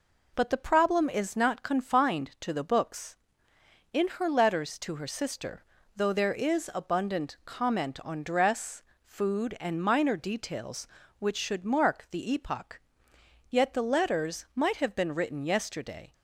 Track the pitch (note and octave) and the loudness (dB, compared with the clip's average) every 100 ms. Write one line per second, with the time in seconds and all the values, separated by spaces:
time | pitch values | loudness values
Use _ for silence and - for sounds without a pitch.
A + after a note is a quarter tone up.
0 | _ _ _ - - B3 - D#4+ E4 E4+ | _ _ _ -2 0 0 4 6 6 4
1 | D4+ G#3 G3 A3 A#3+ A3+ - C4+ - B3+ | 2 0 -2 2 0 0 -2 -2 4 4
2 | C#4 E3 C3+ - - D3 C#3 A#3 - - | 4 0 -4 -8 -4 -4 2 2 2 -8
3 | - - _ _ _ _ _ _ _ D4 | -16 -18 _ _ _ _ _ _ _ 0
4 | F#4 - F4 C#4 A3 F3+ D3+ - - D3 | 0 0 0 4 4 4 -4 -8 -8 -8
5 | D3 - C#4 - - - _ _ _ G#3 | -8 -4 -4 -4 -10 -10 _ _ _ -2
6 | G3+ G3 G3+ - C#4+ E4 - F#3 - F3+ | 0 2 0 0 0 0 -2 -8 0 0
7 | G3 F#3 D3 - - - B3 A3 C3+ C3+ | 0 -2 -4 -10 -18 -4 0 0 -2 -6
8 | - D#3 D3 F3 F#3+ A3+ - - _ _ | -8 -8 -2 4 4 2 -8 -14 _ _
9 | _ - G3+ G3+ A#3 G#3 F3 E3 F#3+ B3+ | _ -2 0 0 -2 -4 -4 -2 2 4
10 | D4 F#3+ F#3 A3+ - C3+ B2+ A#2+ - - | 2 0 -4 -6 -6 -8 -8 -12 -14 -20
11 | - _ G#3 G3+ - G3 F#3+ C#4 C4 - | -20 _ -4 -2 -4 -4 0 4 4 2
12 | - F3 G#3 C#4+ - C3 - - _ _ | -8 -8 -4 -4 -2 -6 -8 -20 _ _
13 | _ - - _ _ B3 C4 B3+ A#3 C#4+ | _ -20 -20 _ _ 2 2 0 2 2
14 | F4+ F3 D#3 E3 - - E4 A4 B3+ G3 | 2 0 -2 -6 -10 -2 -2 0 -2 -2
15 | F3 D3+ F3 D3 C#3+ G#3 - D#3+ C3 E2 | -2 -2 -4 -4 0 0 -2 -10 -10 -12
16 | - _ | -16 _